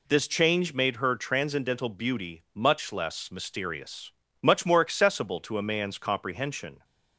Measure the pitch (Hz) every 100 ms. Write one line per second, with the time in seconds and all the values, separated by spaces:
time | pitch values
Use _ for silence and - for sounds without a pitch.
0 | _ 143 - - 165 175 175 135 131 117
1 | 131 120 - 135 147 143 127 123 123 92
2 | 120 123 87 82 _ 101 127 151 - 98
3 | 82 - - 90 - - 92 76 65 -
4 | - _ _ _ 139 185 175 170 160 -
5 | 202 - 104 87 - 107 104 107 101 -
6 | - 98 - 90 143 - 78 69 _ _
7 | _